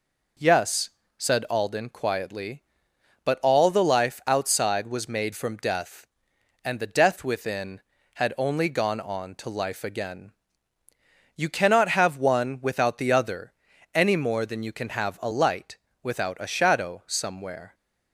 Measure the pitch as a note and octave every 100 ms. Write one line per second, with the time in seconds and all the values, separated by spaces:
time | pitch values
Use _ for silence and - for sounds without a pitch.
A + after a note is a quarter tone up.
0 | _ _ _ _ D3+ D#3+ G2+ - - _
1 | _ _ - B2 A2+ A2+ G#2 G#2+ A#2+ -
2 | A2 F#2+ F#2 G2+ G2 C#3+ _ _ _ _
3 | _ _ - C3 C3+ C3+ F3+ F#3+ F3 B2
4 | A#2+ - - C#3 C#3 - A2 G2+ A2+ B2
5 | A2 A2+ G#2+ G#2+ A#2+ G#2+ A2+ F#2 F2 -
6 | _ _ _ _ _ _ C3 B2 G#2+ D3
7 | F3 - C3 A#2 A2 G2+ F#2+ F#2+ _ _
8 | _ - A#2+ - C#3 D3 E3+ B2+ G#2+ A2
9 | G2 G2 F#2 F#2+ A#2+ G#2 F#2+ F#2 G#2 G#2
10 | F#2+ F#2 G2 _ _ _ _ _ _ _
11 | _ _ _ - D#3 - G3+ A3+ G3 F#3+
12 | F3+ C#3 C3+ B2+ B2 C3+ C3 B2+ B2 -
13 | B2+ B2+ A2+ F2+ F#2 _ _ _ _ D#3+
14 | F#3+ F#3 B2+ A2+ A2 A2+ A2 - A2+ A#2
15 | G#2 G2 A#2 A2+ D3+ F#2 - - _ _
16 | - A#2 F#2 F#2 G2+ - F3+ D3 F2 F2+
17 | _ - G#2 F#2+ F#2+ F2 F#2 _ _ _
18 | _